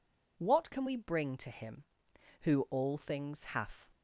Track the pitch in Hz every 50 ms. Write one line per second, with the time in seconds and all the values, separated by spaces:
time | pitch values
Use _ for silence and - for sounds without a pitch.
0 | _ _ _ _ _ _ _ _ 170 196 269 320 339 - - 269 269 262 269 240
1 | 214 - 170 160 147 139 131 127 - 123 113 - 117 113 117 139 143 _ _ _
2 | _ _ _ - - - - _ - 165 147 139 - - 143 131 131 139 143 151
3 | - - 151 139 143 143 151 - - - - 120 107 - - - - _ - _